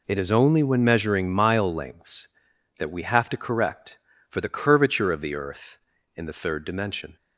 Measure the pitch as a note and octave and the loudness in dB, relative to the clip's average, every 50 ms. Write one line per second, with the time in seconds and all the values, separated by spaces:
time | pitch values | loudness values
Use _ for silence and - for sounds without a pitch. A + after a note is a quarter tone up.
0 | _ - G#2 G2 F#2 F2+ A2 A2+ C3 D3 D#3+ D#3 D3 C3+ C3 B2 A#2+ A#2+ A#2 A2+ | _ -2 -2 -2 0 2 4 4 6 6 4 4 2 2 2 4 4 4 4 4
1 | G#2 G#2+ G2+ F#2+ F#2 F#2 F#2 G2+ G#2+ A2+ A2+ A2+ G2+ F#2 E2 D#2+ C#2+ B1+ - - | 2 0 0 0 0 0 2 2 4 4 4 4 2 0 -2 -4 -8 -10 -14 -18
2 | _ - - - - _ _ _ _ _ _ _ _ _ _ - E2 D2+ F2 F2+ | _ -8 -6 -6 -8 _ _ _ _ _ _ _ _ _ _ -8 -8 -6 -6 -8
3 | E2 - A#2 A#2+ A#2 - - - - - A#2 A2+ G#2+ - - - _ - - _ | -6 0 0 0 2 0 -8 -8 -6 -4 -2 0 0 -2 -2 -10 _ -20 -20 _
4 | _ _ _ _ _ _ - F#2+ - G#2 - - - C#3+ D3 C#3+ C#3+ C3+ - - | _ _ _ _ _ _ -6 -6 -6 -6 -8 -2 4 4 6 6 4 2 2 0
5 | A2 F#2 E2 D2+ D2+ D2 D2 C#2+ C#2+ C#2+ C#2+ - - - - _ _ _ _ _ | 0 0 -2 -2 -4 -6 -6 -6 -6 -8 -12 -14 -18 -20 -20 _ _ _ _ _
6 | _ _ _ - E2+ D#2 D2+ - - E2+ D#2 D2+ D2+ E2+ F2 F#2+ G2+ G2+ - - | _ _ _ -10 -10 -10 -10 -6 -4 -4 -4 -4 -6 -8 -6 -6 -6 -6 -6 -10
7 | - D2+ D#2+ _ _ _ _ | -12 -14 -20 _ _ _ _